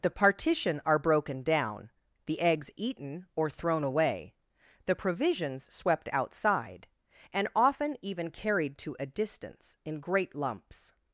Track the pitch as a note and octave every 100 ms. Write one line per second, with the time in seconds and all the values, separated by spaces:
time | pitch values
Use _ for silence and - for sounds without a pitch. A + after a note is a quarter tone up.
0 | F3 - G3+ F#3+ D#4 E4 - D3+ - D#3
1 | D#3+ D#3 D3+ C3 C3 D#3 A2+ G#2 F#2+ _
2 | _ _ - D#3+ E3+ D#3+ C#3+ - A3+ -
3 | C#3 D#3+ F#3 - D#3 - E3+ D#3+ C#3+ C#3
4 | D#3 F#2+ E2 _ _ _ _ _ - F3+
5 | F#3+ F3 D#4+ D4 D3 C3 - - F3+ D#3+
6 | - C#3 B2 - G#3+ F#3 A2+ F2+ - _
7 | _ - - G3 G3+ G#3+ B3+ C#4 D4 C#4+
8 | G3 F3+ E3 - G#3+ G3+ D3 C#3+ - C3+
9 | C3+ - G#3 - E2+ - - - - D#3
10 | D3 G3 F#3 D3 C#3 G2+ _ - - _
11 | _